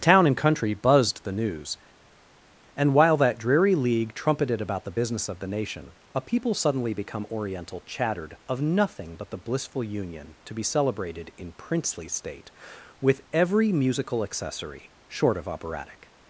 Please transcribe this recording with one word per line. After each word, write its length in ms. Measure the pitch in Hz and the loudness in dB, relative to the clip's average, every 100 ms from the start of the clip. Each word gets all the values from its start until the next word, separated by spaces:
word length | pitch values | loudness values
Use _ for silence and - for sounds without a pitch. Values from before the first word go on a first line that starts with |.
Town 240 | 156 190 | 8 8
and 100 | 160 | 6
country 380 | 131 151 156 107 | 4 2 2 -2
buzzed 520 | 104 123 139 110 - | 2 6 6 4 -2
the 60 | 104 | -6
news; 460 | 98 113 80 73 - - _ _ _ _ _ _ _ - - | -2 -2 -4 -8 -12 -14 _ _ _ _ _ _ _ -16 0
and 160 | 143 | 4
while 240 | 139 165 156 | 6 6 6
that 200 | 131 117 | 4 2
dreary 380 | 113 147 196 | 2 4 4
League 380 | 175 123 113 113 | 4 2 0 -2
trumpeted 480 | - - 147 127 113 | -2 0 0 0 0
about 240 | 101 98 | -2 -4
the 120 | - | -4
business 320 | 101 117 113 - | -2 -2 -2 -6
of 120 | 85 | -6
the 80 | 95 | -6
nation, 480 | 104 107 - 85 - _ | -4 -6 -8 -14 -20 _
a 60 | 135 | -8
people 340 | - 240 240 | -2 -2 0
suddenly 380 | 202 151 135 117 | 0 0 0 -2
become 340 | 104 98 110 104 | -4 -6 -8 -6
Oriental 520 | 110 104 95 87 87 - | -6 -4 -6 -8 -12 -10
chattered 500 | - 117 98 78 - - | -4 -2 -2 -8 -14 -8
of 120 | 127 | -2
nothing 560 | 151 190 202 - 82 82 | 0 2 0 -2 -12 -12
but 140 | 107 | -10
the 80 | 98 | -10
blissful 460 | 113 127 - 135 | -4 -6 -4 -6
union 500 | 110 104 92 80 69 76 | -6 -6 -6 -10 -14 -20
to 120 | - 113 | -12 -6
be 80 | |
celebrated 680 | 107 151 139 107 90 80 82 - | -2 0 0 -2 -6 -8 -12 -12
in 140 | 87 | -14
princely 560 | - - 165 - - 82 | -14 -4 -2 -2 -8 -8
state, 420 | - 80 69 - - - - - - | -8 -8 -12 -18 -20 -20 -20 -20 0
with 220 | 135 131 - | 2 2 0
every 400 | 160 175 208 220 | 0 2 2 2
musical 520 | 170 131 120 - 120 | 2 2 0 -2 -4
accessory, 680 | 104 - 90 - 80 71 - _ _ | -4 -6 -8 -8 -12 -12 -18 _ _
short 320 | - 139 90 | 0 2 2
of 80 | 85 | -4
Operatic. 640 | 80 82 76 69 - - _ | -8 -6 -8 -10 -18 -20 _